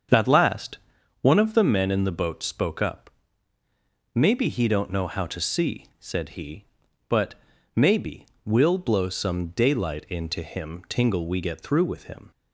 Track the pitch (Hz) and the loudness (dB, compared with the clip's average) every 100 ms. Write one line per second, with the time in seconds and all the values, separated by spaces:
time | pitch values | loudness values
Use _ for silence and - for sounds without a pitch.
0 | _ 117 113 151 143 98 - - _ _ | _ 4 6 4 4 0 -12 -18 _ _
1 | _ _ 131 175 220 220 185 98 95 98 | _ _ 4 4 4 4 4 4 2 2
2 | 98 82 85 80 - - 85 80 101 85 | 0 0 -4 -4 -10 -4 -4 -2 -4 -4
3 | - _ _ _ _ _ _ _ _ _ | -20 _ _ _ _ _ _ _ _ _
4 | _ 117 160 247 190 104 117 101 85 95 | _ 0 2 2 -2 0 0 0 0 -4
5 | 90 98 87 - - - 165 - - _ | -4 -4 -6 -6 -4 -2 -2 -4 -14 _
6 | - 90 80 - 73 78 _ _ _ _ | -8 -6 -6 -10 -12 -14 _ _ _ _
7 | _ 113 98 - _ _ _ - 151 214 | _ 0 0 -8 _ _ _ 2 2 2
8 | - - _ _ 107 110 156 185 180 104 | -2 -12 _ _ -2 2 2 0 0 0
9 | 92 - 95 87 85 87 123 139 85 76 | 0 -4 -4 -2 -4 0 2 2 -4 -6
10 | - 87 82 - 80 92 78 87 - - | -8 -8 -6 -8 -8 -8 -8 -12 -6 0
11 | 123 92 82 92 85 80 - 147 170 80 | 0 0 -2 -4 -4 -8 -2 -2 0 -4
12 | - - - _ _ | -10 -16 -18 _ _